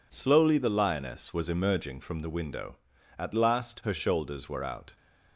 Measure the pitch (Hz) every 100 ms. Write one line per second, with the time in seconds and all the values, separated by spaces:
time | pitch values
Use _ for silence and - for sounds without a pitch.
0 | _ - 131 151 160 151 123 104 101 76
1 | 65 60 - 85 82 85 98 92 71 65
2 | - 82 80 85 80 64 50 - _ _
3 | _ - 87 110 113 120 120 - 110 92
4 | 101 85 71 71 65 71 67 57 - -
5 | _ _ _